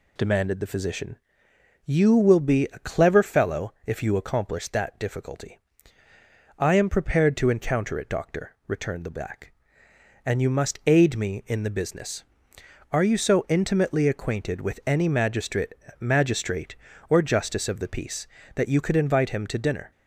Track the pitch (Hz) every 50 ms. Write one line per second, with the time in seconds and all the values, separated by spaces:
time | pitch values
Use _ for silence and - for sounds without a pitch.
0 | _ _ _ - 107 104 107 98 98 95 95 95 101 - - 98 92 87 82 -
1 | - - 113 _ _ _ _ _ _ _ _ _ _ _ _ _ _ - 139 160
2 | 196 214 226 233 208 196 185 175 147 139 139 135 139 - - - _ - - -
3 | 165 180 180 208 196 - - 151 113 92 78 73 92 107 _ _ _ - 110 -
4 | 117 110 101 95 - - - 120 101 - 80 85 - - - 107 98 - _ _
5 | 107 98 - - - - - - - - - _ _ _ _ _ _ _ _ _
6 | _ _ - _ _ _ _ _ _ _ _ - 139 151 180 196 202 196 - 196
7 | 160 - - 165 156 151 143 - 143 123 120 113 - - 131 113 104 - 80 76
8 | 69 _ 92 - - _ - - - - _ _ _ - 101 - - 110 90 87
9 | 85 85 78 78 69 - - _ - - _ _ _ _ _ _ _ _ _ _
10 | _ _ _ _ _ - 120 127 127 131 131 139 139 - - - _ 147 151 165
11 | 170 165 127 110 107 98 95 104 _ - 117 110 107 107 104 101 90 - - -
12 | - - - - _ _ _ _ _ _ - - - - - _ _ _ - 151
13 | 180 214 226 202 - - 202 185 - - 160 175 190 - 202 185 185 - - 156
14 | 147 143 135 - - - 113 104 - - 90 92 98 98 - - _ 135 143 151
15 | 175 170 147 123 113 110 113 113 - - - 101 80 - - _ _ - - _
16 | 120 120 131 143 143 127 117 - - - 92 - - - - - - - - -
17 | - _ 147 170 165 139 120 104 - - - 98 - - 98 - 92 - - -
18 | - - - - - _ - - - - - - 131 - 139 143 - - 160 160
19 | 151 139 143 135 131 127 - 107 107 - - 113 117 147 135 82 - - _ _
20 | _